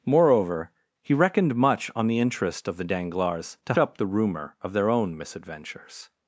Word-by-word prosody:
Moreover, 90 - +4 0.3
he 145 - 0
reckoned 180 - +3
much 135 +3 +2
on 115 -1 0
the 115 +1 +1
interest 120 +1 -2
of - - -5
the - - -6
Danglars 90 -2 -4
to - - -1
up - - +2
the 105 - -1
rumor 95 -7 -3
of 100 - -8
their 105 +1 +1
own 105 -9 0
misadventures. 75 - -13
105 Hz, 170 wpm, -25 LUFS, 90-120 Hz, 0.3 s, Moreover